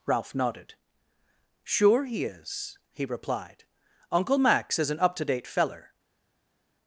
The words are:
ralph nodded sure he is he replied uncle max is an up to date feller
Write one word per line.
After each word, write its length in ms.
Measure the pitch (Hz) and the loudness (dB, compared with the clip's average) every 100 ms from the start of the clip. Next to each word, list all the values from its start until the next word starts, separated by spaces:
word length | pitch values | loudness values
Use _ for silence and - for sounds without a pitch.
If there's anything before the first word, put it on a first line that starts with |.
| - | 0
ralph 260 | 123 - | -2 -2
nodded 400 | 131 127 101 - - _ _ _ _ _ _ _ _ | -2 -2 -4 -18 -20 _ _ _ _ _ _ _ _
sure 420 | - - 202 240 | -6 4 6 4
he 200 | 269 226 | 0 -4
is 560 | 120 90 - - - - _ | -4 -6 -12 -10 -12 -14 _
he 120 | - | -8
replied 600 | 135 123 - 117 90 - _ _ _ _ _ | -6 -4 -4 -4 -6 -20 _ _ _ _ _
uncle 260 | 175 190 269 | -2 2 2
max 400 | 262 139 - - | 4 2 0 -2
is 120 | 143 | -2
an 80 | 151 | 2
up 160 | 175 175 | 0 0
to 80 | |
date 200 | 143 127 | -2 -2
feller 480 | - - 151 85 - _ _ _ _ _ _ _ _ _ | -2 -2 -2 -2 -18 _ _ _ _ _ _ _ _ _